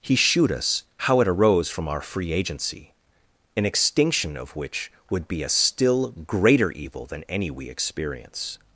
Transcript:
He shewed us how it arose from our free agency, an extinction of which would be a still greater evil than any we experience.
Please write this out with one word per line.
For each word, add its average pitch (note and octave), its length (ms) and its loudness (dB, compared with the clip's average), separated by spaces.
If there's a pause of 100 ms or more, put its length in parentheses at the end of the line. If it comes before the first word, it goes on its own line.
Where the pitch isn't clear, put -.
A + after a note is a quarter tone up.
He C3+ 120 2
shewed C#3+ 360 4
us - 300 -2 (160)
how B2+ 220 2
it A#2 80 4
arose F#2 420 4
from E2 180 -6
our D2 140 -4
free E2+ 320 -6
agency, - 580 -4 (640)
an G#2 120 2
extinction C#3+ 680 0
of B1+ 200 -12
which - 360 -8 (200)
would F#2 160 -2
be D#2 160 -4
a C#2+ 60 -6
still B2+ 640 0 (120)
greater G#2+ 460 4
evil C#2 340 -10
than D2+ 240 -10
any F#2 220 -4
we C2 180 -10
experience. - 880 -8 (180)